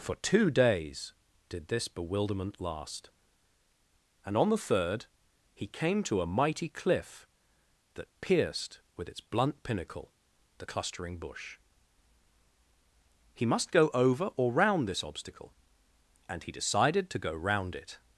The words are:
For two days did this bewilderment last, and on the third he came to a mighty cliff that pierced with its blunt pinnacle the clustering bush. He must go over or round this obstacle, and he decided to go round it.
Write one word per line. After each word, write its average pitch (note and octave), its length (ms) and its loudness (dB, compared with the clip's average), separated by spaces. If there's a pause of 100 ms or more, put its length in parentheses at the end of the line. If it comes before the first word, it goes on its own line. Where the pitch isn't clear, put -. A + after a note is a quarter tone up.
For - 140 -4
two G3+ 340 4
days G#2+ 640 2 (340)
did E2 200 -8
this A#2 200 -2
bewilderment G2 720 -2
last, D#2+ 520 -8 (1120)
and G2 100 -4
on D3+ 140 4
the A3 80 2
third G2+ 480 0 (480)
he G#2 140 -10
came F#3+ 340 -2
to G#2 200 0
a E2+ 120 -2
mighty D3+ 360 0
cliff - 580 -2 (680)
that - 140 -12 (120)
pierced - 600 0 (180)
with F2 100 -8
its - 140 -14
blunt C3 400 0
pinnacle F2 480 -6 (480)
the - 80 -12
clustering F2 540 -6
bush. - 420 -12 (1800)
He A#2+ 100 0
must - 280 2
go D#3+ 200 6
over C3 440 4
or B2 160 2
round F3 340 2
this F#2 160 -4
obstacle, - 500 -12 (760)
and F#2 160 -8
he - 80 -8
decided D#3 580 2
to - 140 -4
go D#2+ 80 -2
round F#2 420 0
it. - 240 -14 (180)